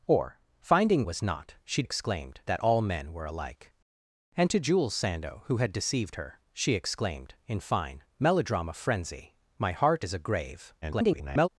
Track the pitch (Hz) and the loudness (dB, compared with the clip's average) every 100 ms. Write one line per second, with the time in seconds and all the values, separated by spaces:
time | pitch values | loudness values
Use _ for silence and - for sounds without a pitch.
0 | - 120 69 - _ _ - 170 214 175 | 4 4 2 -10 _ _ 2 4 6 4
1 | 92 85 104 78 - - - - 123 - | 2 0 -2 -2 -8 -20 -4 -4 -2 -4
2 | - 90 65 - - 95 113 113 107 82 | -2 -4 -6 -12 -4 2 4 4 2 -2
3 | 71 82 78 80 69 60 - _ _ _ | -6 -8 -8 -6 -8 -10 -20 _ _ _
4 | _ _ _ - 175 208 135 185 127 - | _ _ _ 0 2 2 2 2 2 0
5 | 107 82 76 - - 120 117 101 - 131 | -2 -2 -6 -12 -2 0 0 0 -2 -2
6 | 101 - 67 - _ - - 104 - - | -2 -6 -10 -14 _ -4 0 0 -2 -4
7 | 104 71 65 - - 104 - 107 73 69 | -4 -4 -12 -20 -6 -6 -2 -2 -2 -10
8 | _ _ 147 185 123 95 82 - - 107 | _ _ 2 2 0 -2 -2 -4 -2 -2
9 | 82 - - _ _ _ 98 87 147 160 | -4 -12 -16 _ _ _ -4 2 2 2
10 | 90 87 80 98 67 - - _ 78 104 | -2 -6 -2 -2 -2 -12 -20 _ -4 0
11 | 220 73 71 139 175 | 2 0 0 2 2